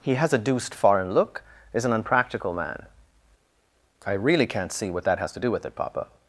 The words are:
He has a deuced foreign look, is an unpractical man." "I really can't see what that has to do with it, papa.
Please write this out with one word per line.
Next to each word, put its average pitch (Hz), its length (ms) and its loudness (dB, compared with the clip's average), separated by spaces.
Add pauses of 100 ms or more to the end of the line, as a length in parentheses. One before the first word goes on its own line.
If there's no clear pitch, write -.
He 131 120 2
has 151 180 2
a 127 60 4
deuced 123 340 -2
foreign 98 380 4
look, 170 320 0 (320)
is 117 100 0
an 120 80 2
unpractical 110 600 0
man." 82 320 -8 (1160)
"I 101 100 -2
really 123 340 2
can't 95 240 -4
see - 180 -6
what 87 140 -4
that 92 160 2
has 82 140 -4
to - 60 -12
do 117 140 -2
with 82 140 -2
it, - 100 -10
papa. - 340 -6 (180)